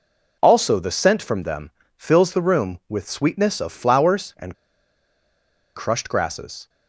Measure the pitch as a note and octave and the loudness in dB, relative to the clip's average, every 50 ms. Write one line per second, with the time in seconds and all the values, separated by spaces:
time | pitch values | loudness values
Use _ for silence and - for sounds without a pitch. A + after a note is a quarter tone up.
0 | _ _ _ _ _ _ _ _ - D#3 A3+ A#3 - - A2+ F#2+ E2 F#2 - - | _ _ _ _ _ _ _ _ 6 6 6 6 4 0 0 0 0 -4 -6 2
1 | - F#3 A3 G3+ - - A#2 G2 E2 D#2+ D2+ D2+ D2+ D2 _ _ _ _ _ _ | 2 2 2 2 -2 -6 -6 -4 -4 -6 -8 -8 -10 -16 _ _ _ _ _ _
2 | - - D#3 E3+ F#3+ F3+ - F#3 E3+ F3+ F#3+ D3+ G#2 F#2 F#2 - _ _ G#2+ G2+ | 0 4 4 4 4 4 0 -2 0 0 0 0 0 -4 -6 -12 _ _ -8 -8
3 | - - - - C#3 D3+ - - G3+ G#3 - - - E2+ - - - A#2+ B2 C3+ | -6 -8 -8 -2 -2 -2 0 0 -2 -2 -2 -4 -8 -10 -10 -2 0 2 4 4
4 | D3+ F3 F#3+ G3 - - _ - - F#2 - _ _ _ _ _ _ _ _ _ | 4 2 0 -2 -6 -14 _ -14 -14 -14 -14 _ _ _ _ _ _ _ _ _
5 | _ _ _ _ _ _ _ _ _ _ _ _ _ _ _ - - G2+ A2+ - | _ _ _ _ _ _ _ _ _ _ _ _ _ _ _ -8 -4 -4 -4 -4
6 | - - - G2+ F2 E2 - - C#2 - - - - _ _ _ _ | -4 -4 -2 -2 -2 -2 -6 -12 -14 -16 -16 -20 -20 _ _ _ _